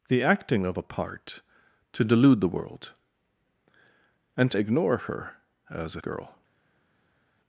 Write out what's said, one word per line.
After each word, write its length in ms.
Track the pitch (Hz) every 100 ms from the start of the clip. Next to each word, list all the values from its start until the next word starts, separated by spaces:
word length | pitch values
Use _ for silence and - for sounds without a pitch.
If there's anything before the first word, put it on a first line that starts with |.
| _
The 160 | 127
acting 420 | 135 196 - 113
of 120 | 92 92
a 60 |
part 580 | - - 87 95 - - _ _ _ _ _
to 100 | -
delude 380 | 113 117 139 117
the 80 | 92
world, 420 | 82 - - - _ _ _ _ _ _ _ _ _ _ _ _ _ _
and 160 | - 127
to 60 |
ignore 440 | 98 104 131 190 113
her 380 | - - - - _ _ _
as 240 | - 80
a 60 | 80
girl. 400 | - - - _ _ _ _ _ _ _ _ _ _ _